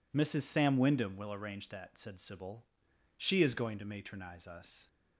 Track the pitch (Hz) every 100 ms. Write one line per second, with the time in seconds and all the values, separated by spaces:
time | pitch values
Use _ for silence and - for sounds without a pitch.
0 | _ 143 151 147 - 156 147 131 135 143
1 | 101 95 104 101 104 101 - 98 87 -
2 | 110 92 - 95 95 113 _ _ _ _
3 | _ _ - 190 147 117 117 104 101 104
4 | 101 101 90 87 95 85 - - - _
5 | _